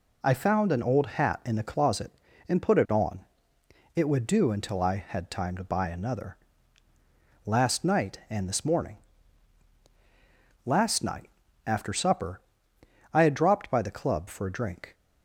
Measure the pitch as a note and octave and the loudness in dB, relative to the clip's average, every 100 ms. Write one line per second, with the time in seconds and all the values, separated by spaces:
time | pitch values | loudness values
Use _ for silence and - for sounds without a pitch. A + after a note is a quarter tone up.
0 | _ _ C3+ C3 G3 G#3+ G#3 C3 A#2 C3+ | _ _ 0 2 2 2 2 0 2 2
1 | C3+ - C3+ - - A2 - - C#3+ G#2+ | 2 0 0 0 -4 -4 -2 0 0 0
2 | - _ _ _ - F3+ - G3 A2+ G#2+ | -8 _ _ _ -2 0 4 4 4 2
3 | E2+ F#2+ - _ _ _ _ _ _ - | 0 -4 -16 _ _ _ _ _ _ -2
4 | D3+ C#3 A2+ G#3+ D3 G2+ - G2 F2+ F#2+ | 0 0 2 2 2 0 -4 0 0 0
5 | - G2 E2+ - F2+ F2+ F#2 F#2 F2+ E2+ | -4 -8 -6 -6 -4 -6 -4 -2 -2 -4
6 | A2 B2 F2+ - _ _ _ _ _ _ | -6 -6 -8 -16 _ _ _ _ _ _
7 | _ _ _ _ - A2+ B2 - E3+ G3 | _ _ _ _ 0 2 2 0 0 0
8 | G2 - - G#2+ F#2+ - D3 E3 E2+ G#2 | -2 -8 -8 -6 -4 -4 0 -2 -2 -12
9 | _ _ _ _ _ _ _ _ _ _ | _ _ _ _ _ _ _ _ _ _
10 | _ _ _ _ _ _ A#2+ D#3 A3+ - | _ _ _ _ _ _ 0 2 2 -2
11 | G2+ C#2+ - _ _ _ - G#2+ - G2 | -4 -8 -14 _ _ _ -4 -2 -2 -2
12 | F3+ - F2 F#2 _ _ _ _ _ _ | 0 0 -4 -10 _ _ _ _ _ _
13 | _ D3+ D#3+ C3+ E3 G3+ - B2 G2+ - | _ 4 4 4 4 2 0 -2 -2 -4
14 | C#3+ F2 F2 - F#2+ F#2 A#2 F2+ - _ | -2 -2 -6 -8 -8 -4 -8 -8 -18 _
15 | _ _ | _ _